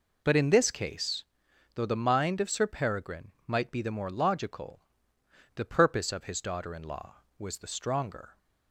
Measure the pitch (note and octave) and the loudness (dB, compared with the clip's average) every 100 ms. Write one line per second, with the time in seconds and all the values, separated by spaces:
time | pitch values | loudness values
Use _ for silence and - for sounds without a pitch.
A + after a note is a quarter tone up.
0 | _ _ - D3+ C#3+ G#3 B3 - F2+ - | _ _ 4 4 6 6 6 -2 -6 -4
1 | - - - _ _ _ _ - A2+ A2+ | -4 -4 -10 _ _ _ _ -4 0 2
2 | A#2+ C3 D#3 F#3+ G3 - G#3+ - B2+ G2+ | 4 4 2 0 -2 0 -2 0 -2 -2
3 | - E2+ G2 _ - A#2 B2 B2 A2 G#2+ | -6 -12 -12 _ -2 -2 0 -4 -4 -4
4 | F#2+ F#2+ E3+ F3+ G#2+ - D2 - _ _ | -4 0 0 0 -6 -8 -12 -14 _ _
5 | _ _ _ _ _ - A#2 - E3 A2+ | _ _ _ _ _ -10 -2 6 6 4
6 | - F#2+ - F2+ G2+ F2+ F2 E2 D#2 C#2 | -4 -6 -6 -6 -4 -6 -6 -10 -8 -8
7 | - - _ _ G2+ - - - A#2+ C3+ | -10 -20 _ _ -10 -8 -10 -6 -2 -2
8 | A#2+ - - _ _ _ _ | -2 -10 -18 _ _ _ _